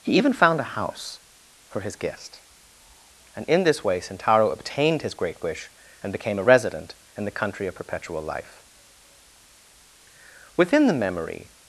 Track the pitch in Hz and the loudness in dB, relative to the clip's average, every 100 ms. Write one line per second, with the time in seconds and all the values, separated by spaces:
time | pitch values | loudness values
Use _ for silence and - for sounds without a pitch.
0 | - 196 277 - 170 160 120 - 98 - | 4 4 4 4 4 4 -4 -4 -6 -8
1 | - - - - - _ - 107 101 - | -16 -16 -20 -20 -20 _ -12 -8 -8 -8
2 | 82 - - - - - _ _ - - | -8 -10 -18 -20 -20 -20 _ _ -20 -20
3 | _ - - - 107 165 180 139 104 90 | _ -20 -18 -12 0 2 2 2 0 -2
4 | - 95 - 110 107 71 - - 151 160 | -4 -4 4 4 4 0 -6 0 2 2
5 | 107 - 87 - 82 78 - - - - | -4 -4 -6 -4 -8 -8 -12 -20 -20 -12
6 | 101 104 110 101 101 127 110 80 92 - | -10 -6 -4 0 6 6 6 -8 -14 -20
7 | _ - 104 - 104 - 95 - - 90 | _ -8 -8 -4 -6 -4 -8 -8 -10 -10
8 | - 80 78 71 - - - _ _ _ | -8 -8 -6 -8 -12 -20 -20 _ _ _
9 | _ _ _ _ _ _ _ _ _ _ | _ _ _ _ _ _ _ _ _ _
10 | - - - - - - 180 294 277 147 | -20 -20 -20 -20 -6 0 4 6 4 4
11 | 98 90 82 85 - - | 0 -2 -8 -10 -16 -20